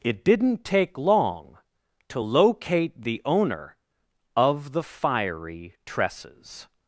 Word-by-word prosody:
It 120 -4 -4
didn't 235 +2 +3
take 190 -4 0
long 135 - +1 0.5
to - - -7
locate 165 - +2
the 115 -1 -4
owner 140 - -1 0.6
of 145 +1 +2
the 165 +2 -3
fiery 85 - -4
tresses. - - -7
145 Hz, 105 wpm, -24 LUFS, -, 0.6 s, didn't